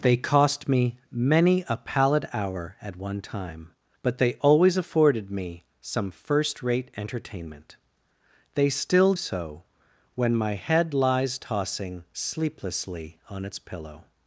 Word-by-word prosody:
They 125 -2 +5
cost 145 +3 +3
me 125 -3 +2
many 165 +9 +4
a 115 - 0
pallid 135 +5 +1
hour 95 -3 -5
at 100 -3 -10
one 100 +2 -6
time, 85 -6 -9 0.3
but 125 0 -1
they 125 -1 +3
always 155 +6 +7
afforded 155 - +3
me 90 -3 -7 0.2
some 100 - -4
first 150 - -1
rate 125 +1 -1
entertainment: 90 -8 -9 0.8
they 140 0 +4
still 180 +7 +4
so, 90 - -6 0.5
when 120 -1 +1
my 110 -2 0
head 160 - +1
lies 130 -1 +1
tossing 95 -6 -5
sleeplessly 90 - -5
on 95 -1 -8
its 100 - -8
pillow. 80 -3 -13
120 Hz, 130 wpm, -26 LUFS, 95-145 Hz, 0.8 s, always